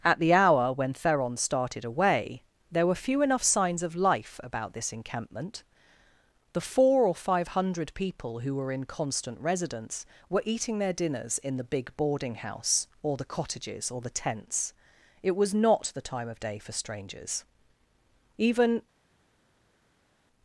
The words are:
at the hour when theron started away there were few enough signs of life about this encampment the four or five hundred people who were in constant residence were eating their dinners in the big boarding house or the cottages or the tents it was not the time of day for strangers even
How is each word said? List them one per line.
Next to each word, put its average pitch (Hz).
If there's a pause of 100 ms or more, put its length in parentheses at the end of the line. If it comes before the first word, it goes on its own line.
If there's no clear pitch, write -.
at 165
the 165
hour 156
when 135
theron 131
started 123
away 127 (300)
there 170
were 180
few 269
enough 269
signs 175
of 165
life 175
about 113
this -
encampment 113 (920)
the 175
four 262
or 175
five 180
hundred 185
people 139
who 135
were 135
in 131
constant 131
residence 143 (240)
were 185
eating 226
their 190
dinners 139
in 135
the 127
big 127
boarding 143
house - (160)
or 147
the 131
cottages -
or 123
the 120
tents - (480)
it 185
was 202
not 214
the 135
time 120
of 113
day 107
for -
strangers - (960)
even 233 (1600)